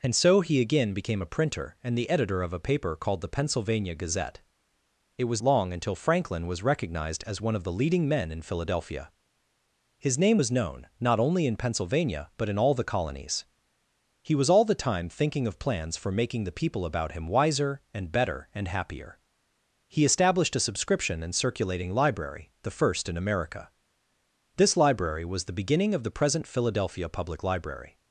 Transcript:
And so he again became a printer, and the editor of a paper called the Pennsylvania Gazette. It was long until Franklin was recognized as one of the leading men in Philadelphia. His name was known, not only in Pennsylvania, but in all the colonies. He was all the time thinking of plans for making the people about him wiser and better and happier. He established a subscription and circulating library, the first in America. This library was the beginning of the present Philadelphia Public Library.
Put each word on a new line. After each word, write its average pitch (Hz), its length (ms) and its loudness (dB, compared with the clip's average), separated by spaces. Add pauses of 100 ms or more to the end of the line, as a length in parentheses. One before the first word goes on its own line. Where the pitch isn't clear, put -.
And 123 120 0
so 190 260 6
he 156 200 2
again 120 320 2
became 101 280 -2
a 90 60 -4
printer, - 560 -2
and 120 140 0
the 120 120 -2
editor 98 320 2
of 87 120 -2
a 90 60 -4
paper 98 360 -2
called 95 260 -2
the - 80 -6
Pennsylvania 110 680 -2
Gazette. 82 460 -4 (760)
It 127 80 0
was 113 180 -2
long 113 300 4
until 90 220 -4
Franklin 92 520 0
was 90 160 -4
recognized 82 640 -2
as 98 140 -6
one 110 160 0
of 90 80 -4
the 90 80 -2
leading 160 340 2
men 135 240 0
in 80 120 -8
Philadelphia. 85 680 -4 (880)
His 127 200 0
name 208 200 6
was 127 160 2
known, 82 360 -2 (120)
not 117 200 4
only 160 260 4
in 113 120 2
Pennsylvania, 110 800 -2
but 107 120 -2
in 101 80 -2
all 131 160 4
the 123 100 0
colonies. 76 600 -4 (760)
He 156 100 0
was 139 160 4
all 202 160 8
the 214 100 2
time 87 340 -2
thinking 147 360 -2
of 104 140 -4
plans 82 360 -4
for - 160 -4
making 113 340 -2
the 90 60 -4
people 120 340 -4
about 80 260 -2
him 80 160 -8
wiser 139 540 0 (120)
and 92 180 -6
better 85 440 -2
and 98 120 -4
happier. 87 520 -8 (680)
He 151 180 2
established 180 500 4
a 127 60 2
subscription 98 600 -2
and 85 140 -6
circulating 92 580 -2
library, 98 580 -2 (120)
the 117 80 -6
first - 360 0
in 85 100 -4
America. 92 520 -4 (880)
This 190 180 4
library 92 480 4
was 87 220 -4
the 95 80 -8
beginning 147 400 0
of 143 100 -2
the 113 80 -4
present - 360 0
Philadelphia 101 600 -2
Public 85 340 -6
Library. 82 560 -4 (120)